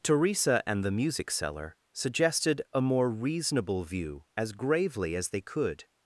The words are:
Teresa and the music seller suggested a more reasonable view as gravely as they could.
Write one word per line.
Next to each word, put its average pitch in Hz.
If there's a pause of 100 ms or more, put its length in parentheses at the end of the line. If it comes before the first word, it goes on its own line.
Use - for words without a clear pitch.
Teresa 156
and 101
the 98
music 117
seller 76 (160)
suggested 151 (140)
a 135
more 127
reasonable 113
view 80 (100)
as 110
gravely 123
as 90
they 101
could. 104 (200)